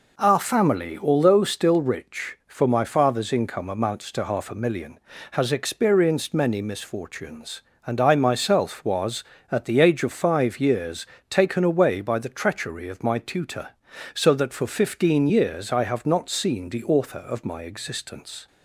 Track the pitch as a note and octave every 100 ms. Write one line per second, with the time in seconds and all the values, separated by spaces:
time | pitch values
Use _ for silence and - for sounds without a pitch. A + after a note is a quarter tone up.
0 | _ - G3+ G3 - A#3+ F3+ F#2+ E2+ D#2+
1 | D3+ C#3+ E3+ G3+ G3+ - E3+ E3+ C3+ F2+
2 | - - - - _ - C3 A#2 A2 D#3
3 | C#3+ A#2 G#2+ B2+ A2 - F2+ G2 A2+ G#2
4 | - - G#2+ G2+ - G2+ A#2+ G2 D2+ -
5 | _ - - - B2 C#3+ - - A3 G3
6 | E3+ D3+ - D#3+ C3+ G#2 G#2 G2+ - G#2+
7 | E2+ - - D#2 - - _ _ - A#2
8 | C3 D3+ B2+ A#2+ - G3 F#2 - A2+ F#2
9 | G2+ A#2+ - - _ B2+ - A#2 E3+ D3+
10 | B2+ - F3 D#3+ B2 - C#3 A2 E2+ E2
11 | - - _ - F#3+ - F3 E3+ E3 F#2+
12 | G#2 A2+ B2 - G#3 - - E2+ F2+ F#2+
13 | A#2+ A#2 - F3+ E3 - - _ _ -
14 | - - E3 C#3 C3+ - A#2+ - G3+ -
15 | F3 D3+ C#3+ A3 G#2+ E2 G#2 B2 A2 A#2+
16 | D3+ F3 - - F#3+ A2 F2+ A#2+ - D3
17 | - - G#2 A#2+ - E2+ E2 G#2 - -
18 | - D2+ - - - _